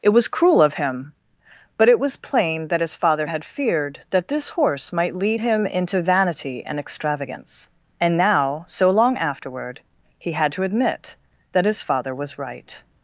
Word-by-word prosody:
It 205 - +6
was 230 +2 +6
cruel 345 - +5
of 150 -1 +3
him. 140 0 -4 0.6
But - - +5
it 485 -2 +7
was 280 -1 0
plain 160 - -1
that 170 -1 0
his 165 -1 +1
father 155 -3 +1
had 155 -2 -5
feared 155 - -2
that 185 -2 0
this 295 +1 -1
horse 280 - 0
might 175 0 -1
lead 215 +4 -1
him 220 -3 +1
into 180 0 -1
vanity 175 -7 0
and 150 - -6
extravagance. 145 -2 -4 0.3
And 170 -1 +2
now, 165 -5 +2
so 185 0 +3
long 235 +6 +3
afterward, 135 -5 -6 0.4
he 170 - -6
had 150 -1 0
to 185 - -3
admit 215 +7 -2 0.3
that 180 +1 +2
his 215 0 +4
father 130 0 -3
was 145 +1 -5
right. 135 -3 -9
170 Hz, 175 wpm, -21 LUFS, 145-205 Hz, 0.6 s, it